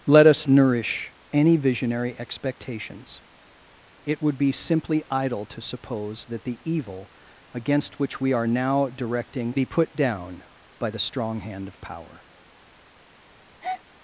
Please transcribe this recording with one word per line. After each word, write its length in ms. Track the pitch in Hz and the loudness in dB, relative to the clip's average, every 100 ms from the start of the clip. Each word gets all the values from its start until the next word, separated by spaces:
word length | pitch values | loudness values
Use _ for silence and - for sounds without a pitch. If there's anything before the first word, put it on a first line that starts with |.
| - | 8
Let 180 | 151 | 10
us 220 | 156 147 143 | 10 8 6
nourish 640 | 135 135 120 110 - - - - | 6 6 2 -2 -8 -10 -18 -2
any 240 | 147 156 165 | 2 4 4
visionary 580 | 135 120 120 120 120 117 | 2 0 -2 -2 -4 -6
expectations; 1000 | 120 - 135 - - 110 - - 123 - - - - - - - - - - | -10 -6 -6 -8 -10 -10 -10 -14 -16 -18 -20 -20 -20 -20 -20 -20 -20 -12 -6
it 160 | 151 | -2
would 160 | 151 131 | -2 2
be 140 | 139 | 0
simply 500 | - - 160 - 156 - | 0 0 0 0 -4 -2
idle 360 | 135 135 110 104 | -4 -2 -4 -8
to 140 | - | -10
suppose 640 | - 127 - 110 104 110 - | -10 -10 -8 -8 -6 -10 -10
that 180 | 117 | -8
the 160 | - 117 | -8 -8
evil 460 | 165 165 117 92 - - - - - | -4 -4 -4 -12 -14 -20 -20 -20 -12
against 440 | 123 113 147 - - | -8 0 0 0 -4
which 220 | 139 - | -4 -2
we 140 | 135 | 0
are 140 | 120 117 | 0 2
now 420 | 120 131 139 135 | 0 2 0 0
directing 680 | 131 117 120 117 131 117 | -4 -4 -4 -4 -6 -2
be 120 | 135 131 | -2 0
put 280 | - 165 | 0 0
down 500 | - 135 101 90 87 - - - - | 0 0 -2 -8 -14 -18 -20 -20 -6
by 120 | 113 | -6
the 100 | 107 | -2
strong 400 | - 127 113 110 | -4 -2 -4 -4
hand 260 | 95 98 98 | -8 -10 -12
of 120 | - | -12
power. 420 | - 85 80 - - - - - - - - - - - - - - - 740 740 - - | -14 -12 -14 -20 -20 -20 -20 -20 -20 -20 -20 -20 -20 -20 -20 -20 -20 -12 -8 -8 -12 -20